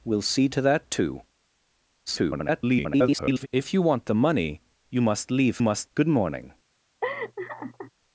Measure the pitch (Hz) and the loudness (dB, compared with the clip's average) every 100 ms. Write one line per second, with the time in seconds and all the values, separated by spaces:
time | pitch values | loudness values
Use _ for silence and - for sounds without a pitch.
0 | 117 104 - - 135 135 135 151 - - | 0 0 0 2 2 2 2 2 0 -2
1 | 82 65 - _ _ _ _ _ _ _ | -2 -2 -16 _ _ _ _ _ _ _
2 | - - 85 - 76 160 120 127 151 139 | -12 -2 -2 0 -2 -2 2 0 2 2
3 | 143 143 - 131 - 131 - 190 170 127 | 2 2 0 -2 -2 -4 0 0 2 0
4 | - 110 147 143 80 76 _ _ _ 123 | 0 2 2 2 -2 -6 _ _ _ 0
5 | 117 104 - 127 127 - 113 104 - - | 0 0 -2 0 0 2 0 0 -4 -2
6 | 151 139 90 67 64 - _ _ _ _ | 2 2 0 -4 -12 -20 _ _ _ _
7 | 508 571 466 - 359 - 254 - - _ | -6 -6 -10 -10 -12 -12 -14 -14 -20 _
8 | _ | _